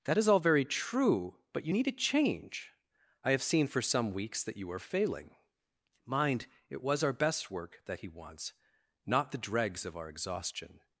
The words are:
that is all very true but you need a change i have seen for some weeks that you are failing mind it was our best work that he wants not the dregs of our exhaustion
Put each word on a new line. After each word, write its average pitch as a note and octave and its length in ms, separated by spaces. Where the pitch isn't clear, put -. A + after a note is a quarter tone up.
that D#3 120
is G#3+ 100
all G3+ 120
very D#3 260
true C#3+ 720
but C3 120
you D#3 80
need A3+ 160
a C4+ 40
change - 800
i C3 60
have C3+ 120
seen D#3 240
for C3 140
some A#2 320
weeks G2 300
that - 140
you F#2 140
are F2+ 80
failing G2 560
mind C3+ 420
it - 120
was C#3 220
our C3+ 100
best D3+ 400
work F2 360
that F#2 140
he G2 80
wants D#2+ 440
not C#3 260
the C3 60
dregs G#2 480
of E2+ 100
our D#2+ 120
exhaustion E2+ 720